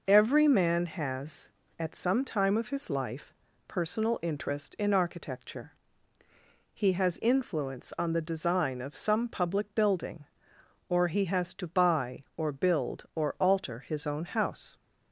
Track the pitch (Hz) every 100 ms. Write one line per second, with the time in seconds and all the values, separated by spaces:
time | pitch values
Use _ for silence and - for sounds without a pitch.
0 | - 208 220 294 302 233 170 170 170 -
1 | 139 131 151 - - _ _ - 160 -
2 | 180 214 269 214 196 208 226 277 - 139
3 | 123 131 - _ _ _ - - 165 -
4 | 220 233 170 151 - 143 - - 208 196
5 | 175 - - 127 - 127 131 _ _ _
6 | _ _ _ _ _ _ _ - 202 180
7 | 185 - 233 269 - 156 135 131 - -
8 | 170 165 160 165 175 180 143 127 131 -
9 | - 214 233 - 175 196 208 - 214 185
10 | 90 - - _ _ - _ _ _ 175
11 | 175 180 180 185 180 - 165 - 180 160
12 | 127 127 - - 156 139 180 160 120 117
13 | - - 147 - 185 190 - 120 - 151
14 | 151 147 170 233 160 - - - _ _
15 | _